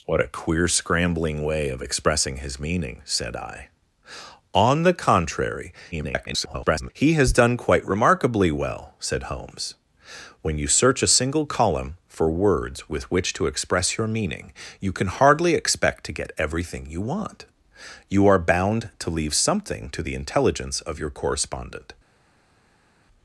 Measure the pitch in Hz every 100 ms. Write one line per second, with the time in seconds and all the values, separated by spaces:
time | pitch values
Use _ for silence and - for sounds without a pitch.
0 | - 80 - - - 80 87 - - 85
1 | 87 82 80 76 76 78 71 64 64 -
2 | 80 78 76 67 69 67 73 90 67 -
3 | - - 58 60 - - - _ _ _
4 | - - - - _ 92 113 147 175 175
5 | - 101 80 - 58 - - - - 80
6 | 71 - - - - 65 73 80 65 -
7 | 143 160 127 120 120 120 - 90 - 98
8 | 135 185 - 110 90 73 67 55 - _
9 | - 65 - 67 - - - - _ _
10 | - - - - 80 76 71 - 123 131
11 | 101 - 127 151 147 - 110 69 65 82
12 | _ - 80 82 101 78 60 67 - 76
13 | - 90 92 - 80 69 - 92 90 -
14 | 110 110 95 52 - - - - 95 -
15 | 98 - 139 151 175 156 - - 69 -
16 | - 71 - - 78 82 85 64 65 82
17 | 110 196 - - - _ _ - - -
18 | _ 95 98 95 85 87 95 113 110 _
19 | - 82 78 - - 196 - 52 60 -
20 | - 65 71 - 120 73 67 - - 73
21 | 76 - 69 65 - 65 62 - - -
22 | _ _ _ _ _ _ _ _ _ _
23 | _ _